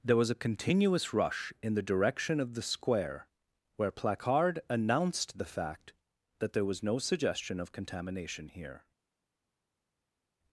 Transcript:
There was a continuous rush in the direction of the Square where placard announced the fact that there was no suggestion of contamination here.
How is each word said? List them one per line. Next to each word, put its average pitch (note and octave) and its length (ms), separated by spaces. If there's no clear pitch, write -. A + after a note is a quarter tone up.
There A#2+ 140
was A#2 140
a A#2+ 40
continuous F3 760
rush F#2 480
in A2 140
the G#2 80
direction G2+ 560
of A#2+ 160
the A#2 80
Square F2 640
where G2+ 160
placard D3 760
announced B2 720
the F2+ 80
fact - 480
that G#2+ 140
there G#2 120
was G2 160
no G#2+ 160
suggestion B2+ 640
of F2 120
contamination F2+ 800
here. C#2+ 360